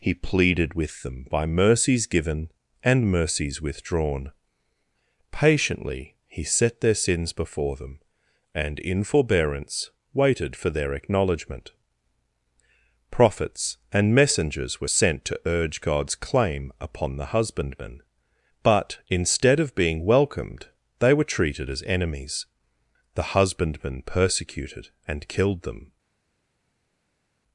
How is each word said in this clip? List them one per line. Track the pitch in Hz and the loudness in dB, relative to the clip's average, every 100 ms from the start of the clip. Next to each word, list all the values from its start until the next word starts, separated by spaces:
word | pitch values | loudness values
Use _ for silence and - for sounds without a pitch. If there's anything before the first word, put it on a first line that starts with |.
He | - | -2
pleaded | - - 95 90 85 78 | -2 0 2 4 4 0
with | 85 78 - | -2 -4 -6
them | 64 64 65 | -12 -12 -4
by | 76 | -2
mercies | 80 82 101 117 - 123 - | 0 4 4 4 4 0 2
given | 87 80 78 80 _ _ _ | 0 0 -6 -8 _ _ _
and | 123 131 110 | 2 2 4
mercies | 90 80 - 73 67 | 2 0 -2 -4 -4
withdrawn. | 76 69 - 85 76 69 67 _ _ _ _ _ _ _ _ _ _ | -8 -8 -4 -2 -2 -4 -10 _ _ _ _ _ _ _ _ _ _
Patiently | - 151 151 - - - 65 67 _ _ | 2 2 4 0 -4 -6 -8 -12 _ _
He | - | -10
set | 80 - 117 - | -4 0 0 2
their | 117 | 0
sins | 104 - 85 85 | 0 0 -2 -2
before | - 80 - 71 | -6 -8 -4 -4
them, | 69 67 67 _ _ _ _ _ | -6 -12 -16 _ _ _ _ _
and | 82 76 73 | -6 -6 -6
in | - 92 | -2 -2
forbearance | 104 147 120 92 78 71 - - - _ _ | 2 2 4 2 2 -2 -8 -8 -10 _ _
waited | 131 139 123 76 | 2 2 2 -4
for | - 90 | -2 -2
their | 76 71 | -2 -4
acknowledgment. | 71 - 98 95 82 - 65 - _ _ _ _ _ _ _ _ _ _ _ _ _ _ | -6 -2 0 2 0 -4 -14 -14 _ _ _ _ _ _ _ _ _ _ _ _ _ _
Prophets | - 117 - - - - - _ | 4 4 4 -6 -4 -8 -8 _
and | 101 104 | 2 4
messengers | 120 143 - 78 71 62 - | 6 4 2 -2 -4 -8 -6
were | 71 | -4
sent | - 98 76 | 2 2 0
to | - - 92 | -6 -4 -2
urge | 85 82 - | 0 -2 -4
God's | - 73 71 | -2 -2 -2
claim | - - 131 101 71 67 - | -6 0 0 2 -2 -8 -12
upon | 67 - 73 67 | -14 -6 -6 -6
the | 69 | -2
husbandmen; | 113 110 - 69 65 55 58 _ _ _ _ _ _ | -2 -2 -4 -6 -8 -14 -16 _ _ _ _ _ _
but | 117 104 - - _ | 4 4 0 -14 _
instead | 90 90 - 123 147 | 0 0 4 4 4
of | 151 | 0
being | - 85 80 | 0 0 2
welcomed, | 87 127 143 - 50 - - _ _ _ | 4 4 4 -2 -8 -12 -18 _ _ _
they | 123 | 4
were | 147 | 4
treated | 147 - 82 69 67 | 2 0 0 0 -6
as | 67 | -6
enemies. | - 92 85 73 69 - - _ _ _ _ _ _ | -2 -2 0 -4 -8 -10 -12 _ _ _ _ _ _
The | - - | -8 -2
husbandmen | 98 95 - 82 76 73 65 | 2 2 2 -4 -4 -8 -8
persecuted | - 90 92 - - - 67 - - _ - | -4 2 2 0 -6 -10 -10 -12 -18 _ -8
and | 76 - | -8 -6
killed | - 98 90 | 0 0 0
them. | - 55 - _ _ _ _ _ _ _ _ _ _ _ _ _ _ _ _ | -8 -12 -18 _ _ _ _ _ _ _ _ _ _ _ _ _ _ _ _